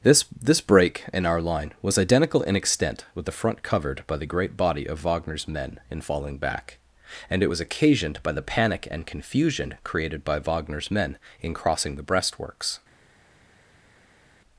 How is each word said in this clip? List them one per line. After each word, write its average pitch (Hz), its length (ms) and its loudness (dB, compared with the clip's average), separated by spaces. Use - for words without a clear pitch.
This - 220 8
this 143 200 4
break 92 520 6
in 90 140 0
our 85 140 2
line 80 320 -4
was 98 160 2
identical 131 420 4
in 98 140 0
extent - 580 -2
with 87 120 -8
the - 60 -4
front - 300 -4
covered 73 460 -2
by 78 100 -2
the 73 80 -6
great 87 320 -2
body 85 300 0
of 76 160 -6
Wagner's 82 440 -2
men 71 320 -6
in 78 100 -6
falling 71 380 -6
back, - 400 -6
and 92 140 2
it 76 80 4
was 82 100 -2
occasioned 87 640 2
by 85 80 0
the 76 120 -4
panic 110 500 0
and 85 120 -8
confusion - 760 -4
created 78 400 -4
by 76 160 0
Wagner's 76 500 -4
men 85 280 -2
in 80 120 -4
crossing 78 440 -2
the 71 60 -12
breastworks. - 760 -4